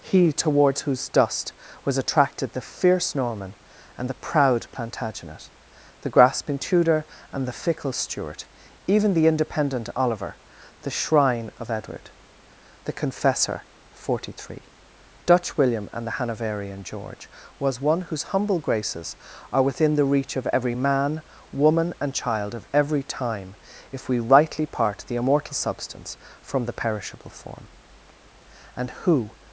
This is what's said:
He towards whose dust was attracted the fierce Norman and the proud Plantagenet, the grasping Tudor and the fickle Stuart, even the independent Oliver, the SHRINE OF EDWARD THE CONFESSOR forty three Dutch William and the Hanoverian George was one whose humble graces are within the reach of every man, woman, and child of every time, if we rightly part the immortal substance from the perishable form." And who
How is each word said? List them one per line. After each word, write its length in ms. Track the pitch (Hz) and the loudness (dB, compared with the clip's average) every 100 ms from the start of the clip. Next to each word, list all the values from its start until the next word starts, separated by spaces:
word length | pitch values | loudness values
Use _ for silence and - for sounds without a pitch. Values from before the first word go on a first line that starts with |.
He 320 | - 190 170 | 4 4 4
towards 480 | 143 160 143 143 135 | 4 2 4 4 2
whose 260 | - 131 - | -2 -4 0
dust 460 | 143 113 - - - - - | 2 2 0 -8 -14 -20 -8
was 120 | - 135 | -2 -2
attracted 560 | - - 135 - 127 | 0 2 2 0 -6
the 80 | 131 | -6
fierce 520 | - - 180 185 - | -12 2 4 4 0
Norman 420 | 147 123 110 95 - - - - - | -2 -2 -4 -8 -12 -20 -20 -20 -8
and 120 | 123 | -8
the 60 | |
proud 500 | - - 160 139 120 - | -6 -2 4 4 2 -2
Plantagenet, 800 | - 117 - 113 - 78 78 - - - - - - | -8 -8 -6 -8 -8 -12 -14 -18 -20 -20 -20 -20 -8
the 80 | 131 | 2
grasping 480 | 143 127 - - 139 | 8 8 6 -4 -6
Tudor 480 | - 175 165 156 - - - | 2 2 4 2 -2 -18 -10
and 160 | 139 127 | -6 -4
the 60 | |
fickle 400 | - - 160 139 | -2 -4 -2 -4
Stuart, 540 | - - - 80 - - - - - - | -4 -6 -6 -6 -8 -16 -20 -20 -10 0
even 260 | 208 208 | 2 4
the 140 | 165 160 | 4 4
independent 640 | 156 151 - 143 131 113 | 4 0 0 0 -2 -4
Oliver, 440 | - 123 104 92 - - - - - | -2 -2 0 -6 -10 -20 -20 -20 -10
the 80 | 143 | -8
SHRINE 600 | - - 156 135 120 113 - | -6 2 4 4 0 -6 -10
OF 100 | 117 | -6
EDWARD 440 | 110 104 - - - - - - - - - | -6 -6 -14 -14 -20 -20 -20 -20 -20 -20 -10
THE 100 | - | -10
CONFESSOR 720 | - 139 - 139 127 - 107 - - - | -4 -4 0 0 0 -2 -4 -10 -20 -20
forty 360 | - - 120 - | -12 -4 -4 -4
three 360 | - - 95 - - - - - - - | -14 -14 -14 -16 -20 -20 -20 -20 -6 4
Dutch 320 | 175 - - | 4 4 2
William 320 | 131 113 101 | 2 2 -4
and 140 | 117 113 | -8 -6
the 60 | |
Hanoverian 680 | - 120 110 113 107 101 98 | -4 -4 -2 -4 -4 -6 -8
George 480 | 98 104 101 98 - - - - | -10 -10 -10 -14 -18 -20 -20 -4
was 240 | 139 123 | -2 0
one 180 | 143 165 | 0 0
whose 300 | 180 151 - | -2 -6 -2
humble 260 | 196 208 180 | -2 0 0
graces 580 | 143 110 - - 85 - - - - | 0 0 -2 -8 -10 -14 -20 -20 -2
are 100 | 127 | 2
within 320 | 131 - 156 | 2 2 2
the 120 | 151 139 | 4 4
reach 280 | 139 135 | 2 0
of 140 | 135 127 | -4 0
every 240 | 127 120 | 0 0
man, 500 | 120 139 139 139 156 - - - | 0 0 2 0 -4 -10 -20 -10
woman, 420 | 139 151 165 165 - | 2 4 4 0 -2
and 140 | 143 | -4
child 400 | - 127 110 104 | -4 -2 -2 -2
of 140 | 110 - | -6 0
every 300 | 147 143 151 | 0 2 -2
time, 540 | 135 - 123 107 95 101 - - - | -2 -6 -4 -4 -8 -16 -20 -20 -12
if 160 | 135 - | -10 -2
we 140 | 123 | -2
rightly 440 | 113 135 160 - | 6 6 6 -2
part 380 | 151 - 110 104 - | -6 0 -2 -2 -6
the 80 | 120 | -2
immortal 360 | 123 147 - | 2 0 0
substance 640 | - 117 95 - - - - - - | -4 -4 -4 -10 -14 -16 -18 -20 -20
from 260 | - 135 120 | -6 -4 -4
the 60 | |
perishable 580 | - 117 107 - - - | -4 -4 -4 -8 -14 -16
form." 360 | - - - - - - - - - - - - - - - | -16 -14 -16 -18 -20 -20 -20 -20 -20 -20 -20 -20 -20 -14 -8
And 140 | 123 | -8
who 420 | - - 147 107 - - | -2 2 2 0 -10 -20